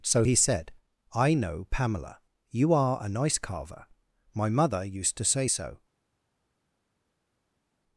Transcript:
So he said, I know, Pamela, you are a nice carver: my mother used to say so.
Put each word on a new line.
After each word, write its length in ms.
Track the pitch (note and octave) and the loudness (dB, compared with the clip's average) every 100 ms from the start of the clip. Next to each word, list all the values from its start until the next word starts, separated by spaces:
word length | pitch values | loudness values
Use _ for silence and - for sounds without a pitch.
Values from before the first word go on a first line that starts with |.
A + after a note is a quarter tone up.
So 200 | - A#2+ | 2 4
he 140 | A#2 | 4
said, 380 | A#2+ - G2+ - - _ _ _ | 4 2 0 -4 -20 _ _ _
I 220 | A2+ C3+ | 0 2
know, 320 | D#3+ F#2 D#2+ D#2 | 2 0 -6 -4
Pamela, 500 | - B2 G2 C2 - _ _ _ | 0 0 -2 -6 -18 _ _ _
you 240 | A2+ D#3 | 0 4
are 300 | D#3 C3 B2+ | 4 2 -2
a 60 | G#2 | -4
nice 300 | G2+ D3+ - | -2 -2 -2
carver: 480 | - F2+ C#2+ - - _ _ _ _ | -6 -10 -10 -16 -20 _ _ _ _
my 160 | G#2 G#2+ | -2 0
mother 340 | A#2 D#3+ F#2+ | 2 2 0
used 320 | G2 F#2+ F#2 - | -6 -6 -6 -2
to 80 | |
say 240 | A2 C3+ C3 | -2 0 -2
so. 320 | - C#2+ - _ _ _ _ _ _ _ _ _ _ _ _ _ _ _ _ _ _ _ _ _ | -4 -6 -14 _ _ _ _ _ _ _ _ _ _ _ _ _ _ _ _ _ _ _ _ _